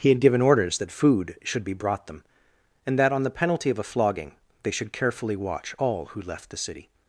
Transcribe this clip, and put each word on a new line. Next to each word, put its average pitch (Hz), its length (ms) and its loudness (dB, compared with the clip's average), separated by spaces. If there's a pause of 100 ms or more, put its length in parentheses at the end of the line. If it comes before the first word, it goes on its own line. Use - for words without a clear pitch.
He 143 80 4
had 127 100 6
given 123 220 6
orders 123 380 4
that 101 100 -6
food 110 540 2
should 113 200 -6
be 98 100 -6
brought 101 340 -4
them, 78 160 -16 (640)
and 131 100 0
that 135 160 4
on 135 80 -2
the 131 80 0
penalty 170 400 -2
of 117 80 -2
a 104 60 -6
flogging 98 480 -2 (320)
they 107 80 -2
should 107 200 -8
carefully 117 440 -2
watch 95 400 -8
all 104 300 -2
who 101 160 -12
left 85 300 -12
the - 40 -14
city. - 340 -12 (200)